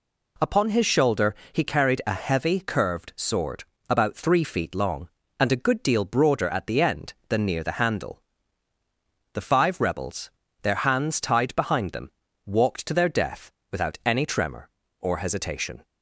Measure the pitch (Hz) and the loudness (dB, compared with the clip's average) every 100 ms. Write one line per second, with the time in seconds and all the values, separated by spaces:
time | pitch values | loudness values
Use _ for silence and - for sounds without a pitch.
0 | _ _ _ _ - 202 214 220 226 - | _ _ _ _ 0 2 2 2 2 4
1 | 127 107 104 - - - 147 151 135 127 | 4 4 0 0 -6 -4 0 2 2 0
2 | - 95 - 135 165 185 - 143 95 85 | -2 -4 0 0 0 -2 -2 0 0 -2
3 | - - - 104 73 - - _ _ 117 | -8 -6 -2 -2 -2 -8 -16 _ _ 2
4 | 107 - 160 175 156 - 82 92 101 73 | 2 0 2 2 2 -4 -4 -2 -2 -2
5 | 85 _ _ - 127 131 - 240 - 113 | -10 _ _ -2 0 2 2 2 2 2
6 | 98 123 151 139 92 92 - 120 160 78 | 2 4 4 4 0 -2 -2 0 0 -2
7 | - - _ 110 104 82 82 - 117 107 | -10 -18 _ 0 0 0 -2 -2 -2 -2
8 | 55 - _ _ _ _ _ _ _ _ | -6 -12 _ _ _ _ _ _ _ _
9 | _ _ _ - - 131 160 180 104 - | _ _ _ -10 2 2 2 2 -2 0
10 | 64 - - _ _ _ 101 101 139 131 | -8 -10 -14 _ _ _ -2 0 0 0
11 | 151 - - 117 127 - 147 143 92 58 | -2 -4 0 0 2 -2 0 -2 -2 -8
12 | 64 _ _ _ - 101 123 - - 156 | -12 _ _ _ -2 2 2 0 -4 0
13 | 175 - 73 - - _ _ 92 82 - | 2 2 -2 -6 -16 _ _ -4 -4 -2
14 | 120 117 147 - 80 60 - _ _ _ | -2 0 0 -2 -2 -6 -20 _ _ _
15 | 90 85 92 95 - 73 - 58 _ _ | -4 -2 -2 -4 -6 -6 -8 -10 _ _